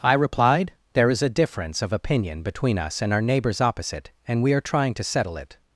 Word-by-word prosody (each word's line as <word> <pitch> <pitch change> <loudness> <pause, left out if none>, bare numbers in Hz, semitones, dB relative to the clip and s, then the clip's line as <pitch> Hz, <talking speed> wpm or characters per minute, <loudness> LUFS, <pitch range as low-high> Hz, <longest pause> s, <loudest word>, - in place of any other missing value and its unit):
I 125 - +6
replied, 145 +4 +3 0.2
"There 125 -3 +5
is 130 - 0
a 140 - +2
difference 90 - -1
of - - -4
opinion 105 - -2
between 115 +4 -2
us 80 +5 -4
and 105 -1 0
our 105 - +3
neighbors 125 -3 0
opposite, - - -2 0.2
and 120 -1 0
we 135 +3 +3
are 140 0 +3
trying 135 -6 0
to - - -6
settle - - -2
it." - - -14
125 Hz, 220 wpm, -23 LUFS, 105-140 Hz, 0.2 s, I